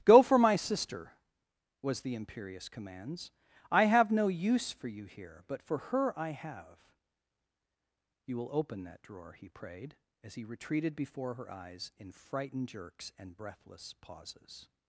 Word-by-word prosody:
"Go 240 Hz, +5 st, +13 dB
for 260 Hz, 0 st, +6 dB
my 225 Hz, -3 st, +7 dB
sister," 205 Hz, +3 st, -4 dB, 0.7 s
was 135 Hz, -5 st, -3 dB
the 130 Hz, -2 st, -6 dB
imperious 100 Hz, -4 st, -11 dB
commands. 110 Hz, -, -12 dB, 0.4 s
"I 210 Hz, -, +7 dB
have 225 Hz, 0 st, +6 dB
no 215 Hz, -1 st, +3 dB
use 200 Hz, +7 st, 0 dB
for 125 Hz, -, -11 dB
you 105 Hz, -3 st, -11 dB
here, 90 Hz, -4 st, -18 dB
but 135 Hz, -, -8 dB
for 155 Hz, -, -4 dB
her 255 Hz, -, -2 dB
I 160 Hz, 0 st, -5 dB
have." 155 Hz, 0 st, -15 dB, 1.3 s
"You 130 Hz, -, -7 dB
will 120 Hz, 0 st, -7 dB
open 145 Hz, -10 st, -4 dB
that 90 Hz, 0 st, -19 dB
drawer," -, -, -17 dB
he -, -, -19 dB
prayed, 130 Hz, +12 st, -15 dB, 0.3 s
as 110 Hz, -2 st, -16 dB
he 120 Hz, -, -10 dB
retreated 155 Hz, +8 st, -4 dB
before 135 Hz, -3 st, -7 dB
her 125 Hz, -5 st, -13 dB
eyes 90 Hz, -1 st, -12 dB
in 95 Hz, -4 st, -17 dB
frightened 130 Hz, +5 st, -7 dB
jerks 85 Hz, -8 st, -13 dB
and 95 Hz, -3 st, -18 dB
breathless 105 Hz, -4 st, -15 dB
pauses. -, -, -17 dB
130 Hz, 155 wpm, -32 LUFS, 100-165 Hz, 1.3 s, Go